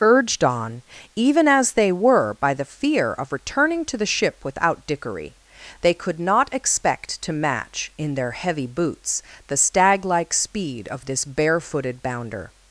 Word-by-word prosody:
Urged 230 Hz, +2 st, +5 dB
on 120 Hz, 0 st, -1 dB, 0.3 s
even 290 Hz, +8 st, +4 dB
as 270 Hz, -3 st, +5 dB
they 210 Hz, -4 st, +3 dB
were 195 Hz, -, +4 dB
by 140 Hz, +6 st, 0 dB
the 140 Hz, +1 st, -6 dB
fear 285 Hz, -, -1 dB
of -, -, -8 dB
returning 320 Hz, +4 st, 0 dB
to 265 Hz, -, -5 dB
the 210 Hz, -, -1 dB
ship 195 Hz, -, 0 dB
without 155 Hz, +4 st, -2 dB
Dickory, 150 Hz, -2 st, -8 dB, 0.4 s
they 175 Hz, -, +5 dB
could 175 Hz, -1 st, -7 dB
not 215 Hz, +11 st, +2 dB
expect 385 Hz, -, 0 dB
to 175 Hz, -, -5 dB
match, 150 Hz, -4 st, -3 dB
in 150 Hz, -2 st, -5 dB
their 125 Hz, -3 st, -3 dB
heavy 160 Hz, -1 st, -4 dB
boots, 145 Hz, +3 st, -3 dB, 0.3 s
the 140 Hz, -, -4 dB
stag 195 Hz, +6 st, +5 dB
like 175 Hz, -3 st, -1 dB
speed 145 Hz, -, -2 dB
of 130 Hz, -1 st, -10 dB
this 135 Hz, -2 st, -1 dB
barefooted 145 Hz, -3 st, -2 dB
bounder. 120 Hz, -3 st, -8 dB
165 Hz, 160 wpm, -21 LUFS, 135-220 Hz, 0.4 s, Urged